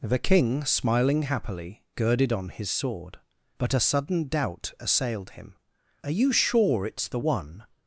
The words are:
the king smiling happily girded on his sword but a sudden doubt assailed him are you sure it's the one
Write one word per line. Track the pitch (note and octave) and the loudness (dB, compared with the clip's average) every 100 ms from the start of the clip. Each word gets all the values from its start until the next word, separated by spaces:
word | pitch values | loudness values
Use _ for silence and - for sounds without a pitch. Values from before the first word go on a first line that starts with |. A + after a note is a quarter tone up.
the | G#2+ B2 | 2 0
king | - F#3+ A#2+ C3+ | 6 6 6 0
smiling | D3 - A#2 A#2+ C3 D3+ | -2 0 2 4 2 0
happily | C3+ C3 - F2+ E2+ G#2 _ | 0 -2 -4 -6 -8 -12 _
girded | - A2+ A#2+ B2+ | -2 2 2 2
on | G#2 F#2 | 0 -4
his | - G#2 | -8 -6
sword | - C3+ F#2+ E2 - _ _ _ _ | -4 -4 -6 -10 -18 _ _ _ _
but | B2+ | 0
a | C3 | 2
sudden | - C#3+ C#3+ F3 C#3+ | 2 0 0 -2 0
doubt | D3+ A#2 E2+ - - | -2 -2 -4 -12 -8
assailed | A#2+ - B2+ A2 F#2 | -2 -2 -2 -4 -8
him | - E2+ - _ _ _ _ | -14 -18 -20 _ _ _ _
are | C#3+ | -4
you | F3 C4+ | 0 2
sure | - - A#3 G3 A2+ G2+ | 2 2 2 4 2 -2
it's | - - | -6 -6
the | B2 | -2
one | D3+ A2+ D2 F2 - _ | 0 -2 -4 -14 -20 _